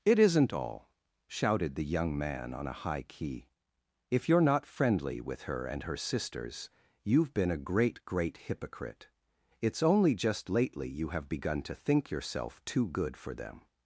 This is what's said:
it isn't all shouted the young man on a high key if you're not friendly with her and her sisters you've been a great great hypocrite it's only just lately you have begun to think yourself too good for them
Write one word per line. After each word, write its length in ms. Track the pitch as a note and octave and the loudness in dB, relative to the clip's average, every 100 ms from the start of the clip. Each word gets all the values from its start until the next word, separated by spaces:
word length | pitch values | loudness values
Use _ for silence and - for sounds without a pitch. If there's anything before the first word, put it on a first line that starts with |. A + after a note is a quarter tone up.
it 140 | - A3 | 6 8
isn't 340 | G#3+ E3 C3+ | 8 8 4
all 380 | D2+ A#1+ G#1+ _ _ _ _ _ | 2 -6 -8 _ _ _ _ _
shouted 480 | - A2+ G#2+ D#2+ | -2 0 2 0
the 100 | C#2 | -2
young 320 | D2+ E2 E2 D2 | -2 0 0 0
man 380 | D2 C2 B1 | -2 -4 -8
on 100 | B1+ | -8
a 160 | C#2+ - | -8 -6
high 220 | F2 D2 | -6 -6
key 420 | - - D2 B1 - _ _ _ _ _ _ | -8 -8 -8 -8 -14 _ _ _ _ _ _
if 180 | B2 - | -2 4
you're 220 | E3+ D3+ | 4 6
not 160 | C#3 | 2
friendly 560 | - - C3 F#2+ C#2 A#1+ | -2 0 2 2 0 -6
with 220 | B1 B1+ | -8 -8
her 240 | - C2 B1+ | -6 -6 -4
and 160 | C#2+ | -6
her 120 | D2 | -6
sisters 760 | C#2+ - B2 - B1 A#1 - - _ _ _ | -6 -4 -4 -4 -8 -10 -12 -16 _ _ _
you've 320 | G2+ C3 D#3 | 0 2 2
been 160 | - F2+ | 0 0
a 140 | D#2+ | 0
great 380 | C2+ F#2+ A#2+ - | -2 2 2 -2
great 340 | - F2+ E2+ - | -6 -2 -2 -4
hypocrite 720 | - - - - A1+ - - _ _ _ _ _ | -10 -8 -8 -10 -12 -12 -20 _ _ _ _ _
it's 220 | A2+ - | -4 2
only 320 | D#3+ G#3 F3+ | 4 6 4
just 340 | G#2+ A2+ G2+ - | 4 0 -2 -2
lately 400 | G2+ C3 - C2 | 0 0 -2 -8
you 200 | C#2+ D#2 | -4 -4
have 200 | E2 C#2+ | -4 -4
begun 320 | D#2 D#2 D2 | -4 -2 -4
to 120 | - | -4
think 340 | - - D3 - | -8 0 0 0
yourself 560 | D2+ - - A#1 - | -8 -6 -6 -8 -10
too 220 | - C3 G#2+ | -4 -2 -2
good 280 | D2+ D2 | -2 -4
for 200 | B1+ - | -4 -10
them 260 | A#1+ A1 - _ _ | -8 -10 -12 _ _